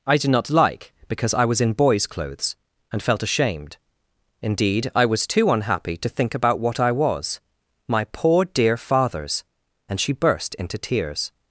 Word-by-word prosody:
"I 140 +2 +5
did 140 -2 0
not 120 0 +2
like, 160 +2 +2
because 110 -2 -1
I 120 +2 +3
was 120 +1 +2
in 115 -2 +2
boys' 105 -5 +3
clothes, 70 -5 -4 0.4
and - - -5
felt - - 0
ashamed; 75 -1 -1 0.6
indeed 105 0 0
I 125 - +6
was 110 -2 +1
too 220 -1 +3
unhappy 90 -6 -1
to 120 - -4
think 115 -1 -2
about 120 0 +1
what 120 +1 -2
I 120 -1 +3
was. 145 +5 -1 0.5
My 110 -1 0
poor 170 +9 +2
dear 115 -10 +2
fathers!" 120 - -1 0.4
and 100 -1 -5
she 140 - +1
burst 130 - 0
into - - -7
tears. 75 - -3
115 Hz, 170 wpm, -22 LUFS, 105-130 Hz, 0.6 s, I